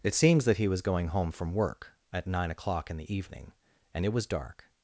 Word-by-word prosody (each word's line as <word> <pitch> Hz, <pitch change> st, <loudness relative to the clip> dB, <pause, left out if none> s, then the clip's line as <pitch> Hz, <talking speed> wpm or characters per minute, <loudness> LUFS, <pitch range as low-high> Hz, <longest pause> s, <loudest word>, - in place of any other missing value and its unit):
It 105 Hz, -, +1 dB
seems 160 Hz, -3 st, +7 dB
that 115 Hz, -3 st, +5 dB
he 110 Hz, -2 st, +2 dB
was 95 Hz, -1 st, 0 dB
going 90 Hz, -3 st, 0 dB
home 90 Hz, 0 st, 0 dB
from 85 Hz, +1 st, -6 dB
work 105 Hz, -2 st, -2 dB, 0.2 s
at 90 Hz, 0 st, -4 dB
nine 90 Hz, -2 st, -1 dB
o'clock 80 Hz, -, -4 dB
in 85 Hz, -, -6 dB
the 80 Hz, +6 st, -8 dB
evening, 95 Hz, -1 st, -8 dB, 0.4 s
and 85 Hz, +4 st, -1 dB
it 105 Hz, -, +1 dB
was 120 Hz, -3 st, 0 dB
dark. -, -, -7 dB
95 Hz, 235 wpm, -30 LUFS, 85-105 Hz, 0.4 s, seems